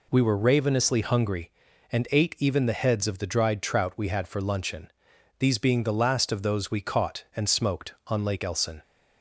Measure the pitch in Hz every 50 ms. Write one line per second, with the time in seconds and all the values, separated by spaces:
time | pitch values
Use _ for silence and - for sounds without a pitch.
0 | _ _ - 127 123 110 104 101 107 120 139 147 131 143 135 127 - - 131 117
1 | 101 - 123 120 117 101 98 87 85 - _ _ _ _ _ _ _ _ - 117
2 | 120 - 143 147 165 165 - _ 139 139 127 143 127 117 101 - - 127 120 104
3 | - 107 98 - 104 92 - 117 113 110 107 98 - - - 113 92 92 - -
4 | 107 95 104 101 92 - - 101 98 101 101 98 92 - - 80 - - _ _
5 | _ _ _ _ _ _ _ _ 135 135 123 - - 131 123 120 110 110 104 107
6 | 117 127 131 123 - - 113 101 98 104 104 104 98 - 110 104 - - - 120
7 | 95 82 - - - _ _ 117 107 - - - 123 104 90 - - - - _
8 | _ - 113 104 104 104 101 92 - 90 85 - - - 80 78 _ _ _ _
9 | _ _ _ _